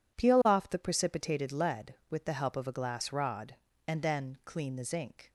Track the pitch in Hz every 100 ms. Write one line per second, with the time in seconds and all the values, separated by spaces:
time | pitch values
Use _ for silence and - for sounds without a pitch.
0 | _ - 240 254 233 196 - 180 - 170
1 | 170 160 - 147 135 139 170 117 - -
2 | _ 156 - 139 135 135 131 131 127 120
3 | - 143 139 104 110 - _ _ - 160
4 | 156 147 131 135 - 170 139 131 123 170
5 | 131 - -